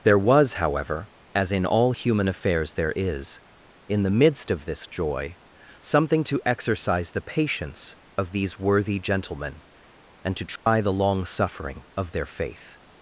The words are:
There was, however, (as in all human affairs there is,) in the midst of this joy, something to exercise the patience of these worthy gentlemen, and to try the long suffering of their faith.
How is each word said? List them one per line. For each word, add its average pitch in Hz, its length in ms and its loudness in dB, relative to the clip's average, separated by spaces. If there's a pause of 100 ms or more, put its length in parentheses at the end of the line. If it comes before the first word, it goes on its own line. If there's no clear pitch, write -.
There 104 160 6
was, 127 340 6
however, 78 560 -2 (260)
(as 98 160 2
in 95 120 2
all 117 280 4
human 107 400 2
affairs 85 460 0
there 80 200 0
is,) 82 460 -4 (480)
in 101 140 2
the 98 140 2
midst 143 320 4
of 82 140 -2
this 78 240 -8
joy, 73 500 -4 (440)
something 156 420 2
to 139 240 -2
exercise 104 640 0
the - 340 -4
patience - 520 -6 (200)
of 95 140 -4
these 98 260 -2
worthy 101 440 0
gentlemen, 76 640 -4 (580)
and 95 140 -4
to - 80 -6
try 110 360 0
the 101 120 0
long 95 320 0
suffering 71 600 -4 (120)
of 92 160 -6
their 76 140 -4
faith. - 520 -10 (240)